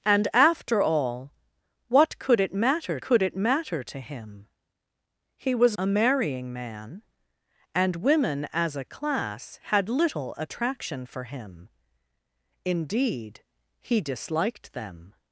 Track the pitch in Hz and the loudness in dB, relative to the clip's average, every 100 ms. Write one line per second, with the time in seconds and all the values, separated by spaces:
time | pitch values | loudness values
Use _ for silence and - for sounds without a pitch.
0 | 214 208 208 240 302 339 - 214 135 160 | 4 4 4 6 4 4 0 2 4 2
1 | 127 123 135 _ _ _ _ _ _ 247 | 0 -4 -10 _ _ _ _ _ _ 4
2 | 320 - - 220 196 196 233 320 - 139 | 4 2 2 4 4 2 2 0 -2 -6
3 | - 185 190 190 214 285 - 156 120 135 | 2 2 4 0 0 0 -2 -6 -6 -12
4 | 127 135 110 101 101 _ _ _ _ _ | -10 -10 -12 -16 -20 _ _ _ _ _
5 | _ _ _ _ 269 247 240 214 196 202 | _ _ _ _ -4 4 4 4 0 2
6 | 233 277 180 131 127 123 120 107 107 185 | 2 2 0 -4 -6 -8 -8 -8 -10 -14
7 | _ _ _ _ _ _ _ 180 185 175 | _ _ _ _ _ _ _ 0 0 2
8 | 220 311 208 143 147 165 165 139 131 - | 2 2 2 -2 -4 -2 -2 -4 -10 -8
9 | 294 262 113 104 - - - 208 190 262 | -4 -2 -4 -8 -14 -18 -2 0 0 0
10 | 339 156 127 - 156 - 240 - - 131 | 0 -2 -6 -6 -8 -4 -6 -4 -8 -8
11 | 123 131 120 135 107 85 87 _ _ _ | -8 -8 -8 -10 -10 -14 -20 _ _ _
12 | _ _ _ _ _ _ 180 175 147 220 | _ _ _ _ _ _ -2 -2 -2 0
13 | 262 131 110 - _ _ _ _ - 226 | 0 -2 -8 -14 _ _ _ _ 0 0
14 | 143 127 - 160 202 - - 127 107 85 | 0 -8 -2 0 0 -4 -12 -10 -8 -12
15 | 87 _ _ | -18 _ _